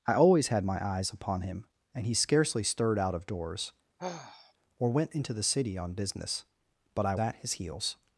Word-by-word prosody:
I - - +4
always 165 -2 +8
had 105 -4 +1
my 95 0 -2
eyes 95 -1 -1
upon 95 -1 -4
him, 95 +3 -8 0.3
and 105 - -5
he 120 - 0
scarcely 150 +1 +4
stirred 110 +1 +2
out 95 -1 +1
of 85 +2 -7
doors, 80 -2 -5 1.1
or 120 -1 +2
went 160 +5 +1
into 140 -4 -3
the 105 -2 -5
city 105 -2 +2
on 90 0 -6
business, 100 0 -4 0.5
but 105 -2 0
I 100 - +1
at 110 0 -1
his - - -2
heels. - - -4
105 Hz, 190 wpm, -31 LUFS, 95-120 Hz, 1.1 s, always